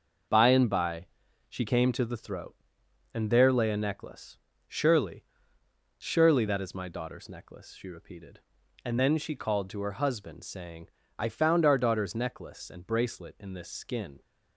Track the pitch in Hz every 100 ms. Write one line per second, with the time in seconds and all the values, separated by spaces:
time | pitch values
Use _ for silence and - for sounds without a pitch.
0 | _ _ _ 107 123 131 120 98 85 85
1 | 90 _ _ _ _ - 117 120 127 120
2 | 117 120 - 92 85 _ _ _ _ _
3 | _ 120 107 120 131 127 110 104 104 101
4 | - - - - _ _ _ - 156 165
5 | 92 - _ _ _ _ _ _ _ _
6 | - - 165 139 107 98 95 95 92 85
7 | 80 82 - 87 - 85 87 - 95 82
8 | _ 87 78 - _ _ _ _ 123 120
9 | 131 156 - 147 - 104 98 104 101 98
10 | 143 117 85 76 - 95 87 82 82 _
11 | _ - 110 - 156 170 156 135 120 110
12 | 98 113 123 - 80 - - 87 - 113
13 | 123 - 82 - 98 92 82 - - 120
14 | 87 69 _ _ _